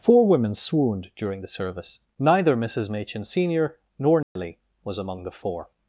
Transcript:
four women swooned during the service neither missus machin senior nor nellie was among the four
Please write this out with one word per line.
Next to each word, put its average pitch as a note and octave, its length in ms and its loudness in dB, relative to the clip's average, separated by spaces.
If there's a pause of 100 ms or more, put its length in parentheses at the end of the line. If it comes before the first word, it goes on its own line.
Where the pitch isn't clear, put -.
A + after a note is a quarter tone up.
four A#3+ 240 8
women A#2+ 300 2
swooned A2+ 600 -2
during G2 260 -6
the F#2+ 60 -12
service F#2 520 -8 (180)
neither D#3+ 380 4
missus A2+ 340 -4
machin G#2 340 -8
senior E3 540 -2 (220)
nor D#3 200 4
nellie F2+ 380 -8 (260)
was G2+ 140 -8
among F#2 280 -8
the F2+ 80 -10
four E2+ 380 -8 (180)